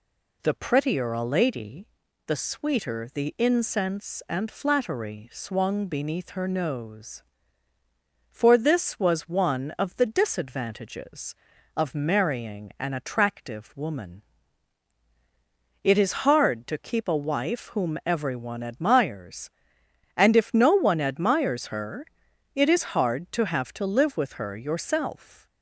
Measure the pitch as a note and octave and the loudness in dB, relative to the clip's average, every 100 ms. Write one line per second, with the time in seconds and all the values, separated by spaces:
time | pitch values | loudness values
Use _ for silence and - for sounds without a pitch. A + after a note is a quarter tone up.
0 | _ _ _ _ D#3 - - B3+ C#4 D#3 | _ _ _ _ -2 -2 2 2 4 0
1 | A#2+ A#2 A#2+ D3 G#3 B2+ G#2 C#3 G#3 _ | 0 -2 0 2 2 0 -10 -12 -18 _
2 | _ _ - D3 - - D4+ C#4 - A2+ | _ _ -6 -4 -4 -6 -2 -2 -2 -6
3 | A#2 - C#3+ - A#3+ A#3+ A#3 G#3+ F#3+ G3 | -6 -6 -6 0 2 2 0 -2 -2 -4
4 | - - - F3 A3 - C#4+ C#4+ - B2+ | -8 -14 -6 -4 -4 -4 -2 0 -2 -4
5 | A2 G#2+ - - - F#3+ F#3+ G#3 G3 C#3+ | -6 -8 -14 -16 -4 0 0 0 -2 -4
6 | D3+ E3 - F#3+ F#3 F#3 E3+ C3 A2+ A2 | -2 -4 -6 -6 -2 -2 -2 -4 -8 -14
7 | A2+ - _ _ _ _ _ _ _ _ | -16 -18 _ _ _ _ _ _ _ _
8 | _ _ _ - A#3 A#3+ B3 E4+ - - | _ _ _ 4 6 6 6 2 0 0
9 | F#3 D#3+ - F3+ F3 B2+ C3+ - F#3 - | 0 0 0 0 2 0 -4 -4 -4 0
10 | A#3 F4+ G#4+ - C3+ C3+ A#2 A2 A2 - | 0 2 0 -2 -6 -6 -6 -8 -12 -12
11 | - - - - _ _ _ - D3+ D3+ | -12 -14 -16 -16 _ _ _ -4 -4 -2
12 | D3 G3+ F3+ B2+ A2+ G#2 G#2 - C#3 C3+ | 0 2 2 -2 -6 -10 -14 -8 -6 -6
13 | - - G3+ _ - G#2+ - C#3+ D#3 D3 | -4 0 0 _ -10 -10 -12 -8 -6 -6
14 | F2+ F#2 _ _ _ _ _ _ _ _ | -10 -16 _ _ _ _ _ _ _ _
15 | _ _ _ _ _ _ _ _ - G3+ | _ _ _ _ _ _ _ _ 4 6
16 | G3 - C4+ D4+ G#3+ A#2 - D3+ - A#3 | 4 2 4 6 4 2 -6 -8 -2 -2
17 | - D#3 C#3+ C#3 C3+ A#3+ - G#3+ F3 D#3 | 0 0 0 -2 -2 -6 -4 -2 -2 -2
18 | - D#3+ C#3+ B2 A#2 A#2 A#2+ A#2+ F3 B3+ | -2 -2 -2 -4 -6 -6 -8 -4 4 4
19 | F3 G2 F2+ - - _ _ _ _ _ | 4 -6 -14 -16 -18 _ _ _ _ _
20 | _ - G#3 A3+ - A3+ B3 G4 B3+ E3 | _ 4 6 6 4 4 6 6 4 2
21 | C#3 C3+ F#3 D4+ A#3 B2 - G#2+ G#2+ G#3 | 0 0 0 0 0 -4 -6 -6 -6 -10
22 | D#4 _ _ _ _ C4+ A#3+ E4+ - E3+ | -14 _ _ _ _ 0 2 2 0 0
23 | B2 B2+ F3 - G3 D#3 C3+ - G3 G#3+ | 2 0 -4 -4 0 0 -4 -6 -2 2
24 | D4 - C#3 - G#2 G2+ C3+ E3+ - D#4 | 2 0 -4 -4 -8 -6 -4 -4 -2 -2
25 | D4 - - - _ _ | -2 -8 -20 -20 _ _